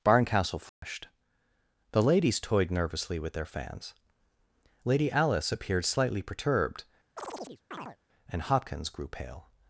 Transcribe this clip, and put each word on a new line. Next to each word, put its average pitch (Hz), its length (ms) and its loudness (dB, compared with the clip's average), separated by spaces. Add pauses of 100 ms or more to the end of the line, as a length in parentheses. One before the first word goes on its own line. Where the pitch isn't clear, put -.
Barncastle 107 580 4
flushed. - 460 -14 (840)
The 113 100 4
ladies 156 380 4
toyed 95 320 2
nervously 87 480 -2
with 78 140 -6
their 80 120 -4
fans. - 480 -10 (920)
Lady 139 260 2
Alice 135 400 2
appeared 92 340 -2
slightly 117 380 0
perturbed, 101 640 -2 (1400)
and 82 140 -4
Hopkins - 480 -2
grew 73 160 -8
pale. - 420 -12 (220)